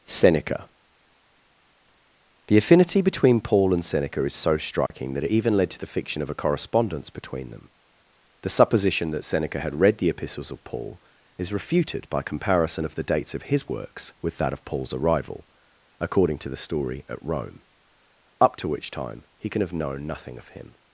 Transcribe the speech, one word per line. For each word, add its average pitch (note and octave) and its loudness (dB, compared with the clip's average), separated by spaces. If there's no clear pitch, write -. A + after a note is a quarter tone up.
Seneca. - 4
The G#2+ 6
affinity F3+ 6
between C3 4
Paul G2 2
and F2 0
Seneca C#2 -2
is D2 -2
so D#2+ 2
striking C2+ -4
that C#2 -2
it D#2+ -2
even A2 2
led F#2 2
to - -6
the - -8
fiction - -4
of C#2 -4
a D2 -4
correspondence D#2+ -2
between C2 -10
them. G#1+ -20
The F#2+ -4
supposition F#2+ 4
that D#2 -6
Seneca D#2 -2
had D2+ -4
read G#2 6
the F2 2
Epistles - -6
of C2 -12
Paul - -10
is F#2 -4
refuted - -2
by C#2+ -2
comparison E2 0
of D#2 -6
the D#2 -4
dates D#2 0
of D2 -6
his - -2
works - -8
with E2+ -2
that C#2+ 2
of - -10
Paul's C2+ -4
arrival D2 0
(according E2+ 2
to C#2 -6
the C2 -6
story) C#2 -4
at A#1+ -8
Rome, B1+ -6
up - -8
to - -10
which - -10
time A#1+ -12
he G#2+ -12
can G#2 -6
have F2 -6
known C#2+ -8
nothing C2+ -12
of A1+ -20
him. - -20